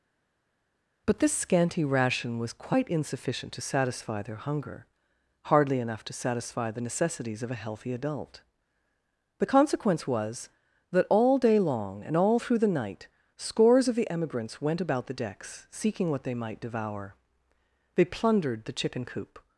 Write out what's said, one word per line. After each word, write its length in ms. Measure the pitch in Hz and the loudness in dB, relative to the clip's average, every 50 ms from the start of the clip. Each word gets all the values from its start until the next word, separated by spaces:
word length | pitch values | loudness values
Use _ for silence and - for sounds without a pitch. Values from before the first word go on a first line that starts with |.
| _ _ _ _ _ _ _ _ _ _ _ _ _ _ _ _ _ _ _ _ _ | _ _ _ _ _ _ _ _ _ _ _ _ _ _ _ _ _ _ _ _ _
But 140 | - 208 - | 0 2 2
this 140 | 302 302 - | 2 2 2
scanty 520 | - - - 196 175 175 170 - 180 151 | -2 0 2 4 4 4 2 2 -2 0
ration 540 | 139 135 131 127 127 - - - 120 117 117 | 2 2 4 4 2 2 -2 -4 -4 -4 -4
was 140 | 117 117 - | -4 -6 -8
quite 360 | _ - - 254 262 254 - | _ -4 0 0 0 0 0
insufficient 640 | 180 156 147 - - - - - 120 - - 117 - | -2 -2 -2 -2 -6 -6 -4 -6 -6 -6 -10 -12 -12
to 80 | - | -12
satisfy 600 | - - - 139 135 123 120 - - - 110 104 | -8 -2 0 0 0 0 -2 -6 -8 -6 -6 -6
their 180 | 101 - 110 110 | -6 -8 -10 -8
hunger: 460 | - 143 147 151 131 - 92 110 - _ _ _ _ _ _ _ _ _ _ _ _ | -6 -4 -4 -4 -6 -8 -14 -16 -18 _ _ _ _ _ _ _ _ _ _ _ _
hardly 340 | - 160 147 147 135 139 127 | 4 4 4 4 4 0 -2
enough 260 | 117 117 113 110 - | -2 -4 -6 -8 -10
to 80 | - 127 | -14 -12
satisfy 560 | - - 131 120 120 - - - 127 117 113 | -6 -4 -2 -2 -4 -6 -6 -6 -4 -4 -4
the 180 | 110 120 120 | -4 -4 -6
necessities 540 | 117 - - 170 165 - - 123 113 107 107 | -6 -2 -2 -2 -2 -2 -6 -6 -6 -6 -6
of 80 | 120 117 | -6 -8
a 120 | 127 107 | -8 -8
healthy 300 | 101 110 107 - - 123 | -6 -8 -10 -8 -6 -8
adult. 520 | 127 120 135 151 151 120 85 - - - _ _ _ _ _ _ _ _ _ _ _ _ _ _ _ _ _ _ _ _ | -6 -4 -4 -4 -4 -6 -8 -12 -16 -20 _ _ _ _ _ _ _ _ _ _ _ _ _ _ _ _ _ _ _ _
The 80 | 202 | -2
consequence 600 | - - 269 294 302 - - - 220 175 151 - | 4 6 6 6 6 2 -2 0 0 0 0 0
was, 440 | - 123 110 107 107 120 - - - _ _ _ _ _ _ _ _ | -2 -2 -2 -2 -4 -6 -10 -14 -16 _ _ _ _ _ _ _ _
that 160 | - 185 180 - | 2 2 4 4
all 300 | 190 208 240 254 269 269 | 4 4 6 4 4 4
day 200 | 254 226 220 214 | 6 6 6 6
long, 440 | 190 156 131 113 104 98 95 104 - | 4 2 2 0 -2 -4 -8 -10 -6
and 120 | - 151 | 0 2
all 240 | 165 185 208 233 240 | 2 4 4 2 2
through 200 | - - 247 220 | 2 0 2 4
the 180 | 226 214 180 | 4 2 2
night, 300 | 143 110 101 92 _ - _ _ _ _ _ _ | 0 -2 -4 -8 _ -16 _ _ _ _ _ _
scores 540 | - - - - - 220 233 247 262 247 254 | -14 -12 -6 2 6 6 8 8 6 6 4
of 60 | 226 | 0
the 120 | 240 220 - | 0 -2 0
emigrants 500 | 170 170 165 139 - 120 113 113 - - | -2 -2 -2 -2 -2 -4 -4 -6 -8 -4
went 200 | 143 151 165 175 | -2 -2 0 0
about 280 | 190 156 139 127 120 | 0 0 -2 -2 -2
the 140 | - 127 123 | -6 -6 -6
decks, 480 | 120 101 90 _ - - - - - _ | -6 -6 -6 _ -16 -16 -16 -18 -20 _
seeking 400 | - - - 214 208 - 190 165 | -12 -2 -2 -2 0 0 0 0
what 140 | 143 127 - | 0 -2 -2
they 100 | 135 123 | -4 -4
might 240 | 120 117 110 107 - | -4 -6 -6 -8 -8
devour. 560 | - 117 113 117 110 107 104 101 98 98 101 _ _ _ _ _ _ _ _ _ _ _ _ _ _ _ _ | -10 -6 -4 -4 -4 -4 -6 -6 -8 -12 -14 _ _ _ _ _ _ _ _ _ _ _ _ _ _ _ _
They 100 | - 175 | 2 2
plundered 600 | - - - - 226 220 208 151 135 117 113 110 | 2 0 0 2 4 4 4 2 0 -4 -4 -6
the 80 | - | -10
chicken 320 | 123 - - 151 - 127 120 | -8 -4 -6 -4 -4 -6 -8
coop 340 | - - 104 92 _ _ - _ _ _ | -6 -8 -8 -8 _ _ -20 _ _ _